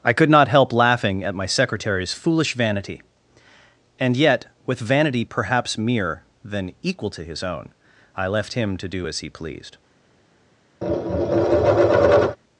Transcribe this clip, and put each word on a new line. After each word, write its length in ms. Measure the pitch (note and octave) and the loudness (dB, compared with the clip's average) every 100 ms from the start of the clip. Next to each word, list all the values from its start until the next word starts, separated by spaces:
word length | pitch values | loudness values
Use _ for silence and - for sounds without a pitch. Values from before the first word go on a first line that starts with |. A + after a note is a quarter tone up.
I 100 | A#2 | 0
could 180 | A#2 D#3 | 4 6
not 160 | D3+ B2+ | 6 6
help 260 | C#3+ C3 | 4 4
laughing 500 | A#2 A#2+ A#2+ G#2+ F#2+ | 4 4 4 0 -2
at 120 | F#2+ | -4
my 100 | F#2 | -6
secretary's 640 | F#2+ - B2+ - A2 F#2+ F2+ | -4 0 0 -2 -4 -4 -4
foolish 440 | - E3+ D#3+ D3 | -4 -2 0 -2
vanity; 480 | B2 A2+ G2+ F#2+ D2+ _ _ _ _ _ _ _ _ _ _ | -2 -2 -2 -6 -14 _ _ _ _ _ _ _ _ _ _
and 180 | B2+ B2 | 0 4
yet, 300 | D3+ B2 - _ | 4 2 -2 _
with 140 | - B2+ | -6 -6
vanity 460 | G#2+ C3+ D#3 B2 | 0 2 2 0
perhaps 520 | A2 - G2+ B2 - - | -4 -4 -2 -2 -2 -4
mere 460 | A2 A#2+ F2+ D2+ _ _ | -2 0 -2 -6 _ _
than 300 | - G2+ F#2 - | -10 -8 -8 -6
equal 300 | F3 F#3 G#2 | -8 -6 -8
to 120 | - | -8
his 200 | D#2+ D#2 | -12 -8
own, 260 | F#2 D#2 - _ _ _ _ | -8 -8 -12 _ _ _ _
I 100 | - | -6
left 280 | F#2+ G#2+ G2+ | -2 -2 -2
him 240 | B2+ G#2 F#2 | -4 -4 -4
to 120 | F#2 | -8
do 180 | F#2 E2 | -8 -6
as 140 | - | -8
he 100 | D2+ | -12
pleased. 460 | - D#2+ G1+ - - _ _ _ _ _ _ _ _ _ _ - - - C#5+ - E4+ - - C#5+ - - - - - - - _ | -12 -12 -12 -18 -20 _ _ _ _ _ _ _ _ _ _ -6 -4 -4 -4 0 0 2 2 4 4 4 4 4 4 2 -4 _